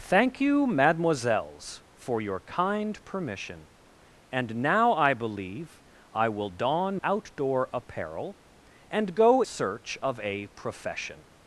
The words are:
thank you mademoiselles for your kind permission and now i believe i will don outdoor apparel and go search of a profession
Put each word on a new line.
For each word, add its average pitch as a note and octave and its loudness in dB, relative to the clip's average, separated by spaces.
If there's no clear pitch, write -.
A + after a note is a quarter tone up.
thank B3 4
you C#4+ 4
mademoiselles C3+ 2
for A#2 -4
your G2 -4
kind G#3 -2
permission G2 -8
and A#2+ -2
now F#3+ 4
i C#3+ 4
believe G#2+ -8
i A2 2
will G#2 -2
don D#3 -2
outdoor C#3 -2
apparel A2 -8
and F#3+ -2
go A#3 6
search - -4
of C3+ -2
a G2+ -4
profession - -8